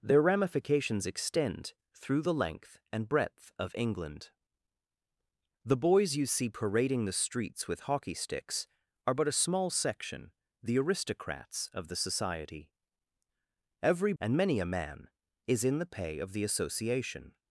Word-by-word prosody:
Their 145 +2 +8
ramifications 145 - +2
extend - - -1 0.2
through 140 +4 -1
the 175 +1 +2
length 130 - -4
and 110 0 -3
breadth - - 0
of - - -5
England. 90 -11 -4 1.3
The 135 - +3
boys 180 +2 +5
you 145 -1 +1
see 125 -1 +2
parading 115 +3 +1
the 95 - -3
streets - - -1
with - - -4
hockey 140 - -2
sticks - - -3 0.4
are 130 - +3
but 155 +2 +1
a 150 - +2
small 185 +1 +4
section, - - -2 0.3
the 120 +3 +2
aristocrats 175 +7 -2
of - - -8
the - - -8
Society. 80 -3 -2 1.1
Every 190 +5 +4
and 115 +7 +2
many 175 - +3
a - - -1
man, 85 -5 -5 0.4
is 125 -1 +3
in 135 +3 +3
the 175 +1 -5
pay 80 -1 -6
of 95 - -6
the 105 +1 -2
association. 120 +3 -2
130 Hz, 145 wpm, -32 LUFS, 105-155 Hz, 1.3 s, Their